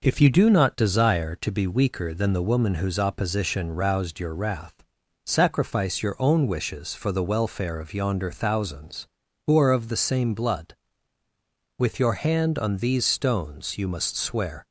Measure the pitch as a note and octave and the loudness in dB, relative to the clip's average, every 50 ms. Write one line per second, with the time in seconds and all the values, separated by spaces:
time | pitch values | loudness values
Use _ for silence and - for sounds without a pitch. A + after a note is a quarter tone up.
0 | - C3+ - - D3 C#3 B2 E3 G#3 A3+ G#3+ F3 C#3+ B2 - - A#2 G2+ F2+ G#2+ | 2 2 4 6 6 6 8 8 6 8 8 6 6 4 4 2 0 2 4 4
1 | A#2 A2+ F#2+ E2+ D#2+ D#2+ E2+ - - A2 F#2+ G2 G2 F#2 F2+ B2 C3+ B2+ - - | 4 4 4 2 0 -4 -6 -4 -6 -4 -2 0 -2 0 2 2 0 0 0 -4
2 | F2+ E2 D#2+ F2 G2+ G2+ F#2+ F2+ F2 G2+ A#2+ B2 A#2 G2+ F#2 D#2 G2 F#2+ F2 G2 | -6 -6 -2 0 0 2 2 0 0 0 2 2 2 0 0 0 -2 -2 0 0
3 | G2+ G2 - - G2+ F2 F2+ G2+ F#2+ - - G2 F2 E2+ D#2+ E2 F#2+ G2 G2 F#2+ | -2 -2 0 -2 -4 -2 -2 -2 -2 -2 -2 -4 -4 -4 -4 -2 0 0 0 0
4 | F#2 E2+ - - F2+ E2 D#2+ E2 G#2 G#2+ G2 D#2 E2 E2 _ _ _ _ _ _ | -2 -4 -6 -8 -8 -6 -4 -4 -4 -4 -4 -6 -10 -16 _ _ _ _ _ _
5 | _ _ _ _ _ - - - F3 E3 - - - - - A2 G2 F#2 - - | _ _ _ _ _ -4 0 2 2 2 2 -2 -4 -2 -2 -2 -2 -2 -2 -2
6 | - G2+ - - C3 C#3 E3 E3 D3 G#2+ F2+ D#2 - - - C#2+ E2 - - - | -4 -4 -2 0 2 2 4 4 2 0 0 -2 -4 -8 -8 -10 -10 -12 -12 -6
7 | - G#2+ F#2 F#2+ F2+ F2 G#2 A2+ A2+ A2 - - G2 E2+ D#2+ D#2+ D2+ - - G2 | -4 -2 -2 -2 0 0 0 0 -2 -2 -4 -4 -4 -4 -4 -6 -8 -6 -4 -4
8 | G2 G2 G2 F#2+ F#2+ F2+ - - - G#2 A2 A2 G#2 F2+ D#2 D2 D2+ D#2 - - | -2 0 0 -2 -2 -4 -4 -2 -2 -2 0 0 -2 -4 -8 -12 -14 -14 -16 -16
9 | - _ _ _ _ _ _ _ _ - D3+ D#3 C#3+ C3 C3 B2 A2+ A2+ A#2 - | -16 _ _ _ _ _ _ _ _ 2 4 4 6 4 2 2 0 -4 -4 -2
10 | - - C3+ C3 B2 A#2 G#2+ G#2+ A#2 A#2+ G2+ E2+ E2 - - _ _ _ _ _ | -2 0 0 0 0 0 0 0 -2 -2 -2 -4 -6 -16 -20 _ _ _ _ _
11 | _ _ _ _ _ _ _ _ _ _ _ _ _ _ _ - B2+ A2+ - - | _ _ _ _ _ _ _ _ _ _ _ _ _ _ _ -2 -2 -2 0 2
12 | B2+ A#2 G#2+ - - D3+ D#3+ E3 D#3+ D#3+ D#3 - - G#2 G2+ F#2+ A2+ B2 C3 B2+ | 2 2 2 0 0 0 0 2 0 0 0 0 -2 -2 -2 0 0 0 0 0
13 | A2+ - - - - C3 A#2+ G2 D#2+ D2+ D2 - - - - - G2 F#2 F2 D#2+ | 0 0 -2 0 0 0 0 0 -2 -6 -10 -12 -12 -10 -6 -4 -4 -4 -2 -4
14 | - - - - - - - A2+ G2 E2 D2 C#2 - _ | -4 -6 -6 -6 -8 -4 -4 -4 -4 -4 -6 -12 -16 _